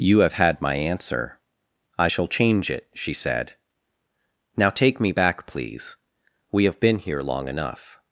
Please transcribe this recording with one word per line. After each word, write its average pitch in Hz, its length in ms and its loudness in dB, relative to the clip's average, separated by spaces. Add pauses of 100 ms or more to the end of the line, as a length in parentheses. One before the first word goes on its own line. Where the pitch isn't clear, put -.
'You 101 180 6
have 85 120 4
had 85 260 2
my 71 140 -2
answer 71 640 -4 (580)
I 85 120 2
shall 87 200 -2
change 110 440 0
it,' - 240 -8
she - 180 -8
said: - 400 -2 (1040)
'now 101 140 4
take 131 280 2
me 101 140 0
back, 90 380 0
please, 57 480 -10 (560)
we 101 140 4
have 92 120 0
been 113 220 2
here 76 200 -6
long 67 280 -4
enough.' 69 500 -8 (140)